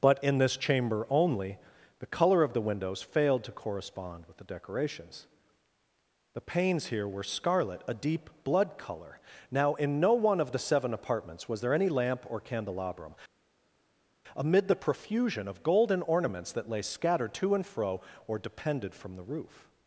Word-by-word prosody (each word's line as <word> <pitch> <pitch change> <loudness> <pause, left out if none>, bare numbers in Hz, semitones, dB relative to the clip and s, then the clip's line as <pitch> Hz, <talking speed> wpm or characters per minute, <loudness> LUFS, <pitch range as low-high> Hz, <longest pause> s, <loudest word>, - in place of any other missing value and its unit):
But 140 0 +7
in 140 -1 +3
this 130 0 +4
chamber 125 -5 +1
only, 130 - +2 0.4
the - - -11
color 175 +1 +5
of 150 - +3
the 120 - +1
windows 100 -3 -3
failed 140 -6 +2
to - - -10
correspond 95 -4 -8
with - - -24
the - - -17
decorations. - - -6 1.1
The - - -8
panes 175 -2 0
here 105 -4 -3
were 100 0 -6
scarlet, 100 - 0
a - - -2
deep 150 +8 -3
blood 190 +2 +2
color. - - -12 0.3
Now 145 +3 +3
in 145 0 0
no 190 +8 +6
one 215 -5 +4
of 145 -5 -1
the 130 - 0
seven 130 -3 +1
apartments 110 -7 -5
was 115 -3 -4
there 125 +2 +1
any 190 +5 +4
lamp 125 -4 0
or 115 - -5
candelabrum, 95 -6 -6 1.2
amid 185 +8 +4
the 195 - +5
profusion 210 - -1
of 95 -1 -10
golden 195 +2 +4
ornaments 160 - 0
that 105 - -5
lay 110 -2 -3
scattered 170 - -1
to 195 +1 +1
and 195 -2 +1
fro 95 - -3 0.2
or 110 -1 -4
depended 115 0 -5
from 95 -2 -13
the 90 - -13
roof. - - -10
130 Hz, 170 wpm, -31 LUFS, 105-170 Hz, 1.2 s, But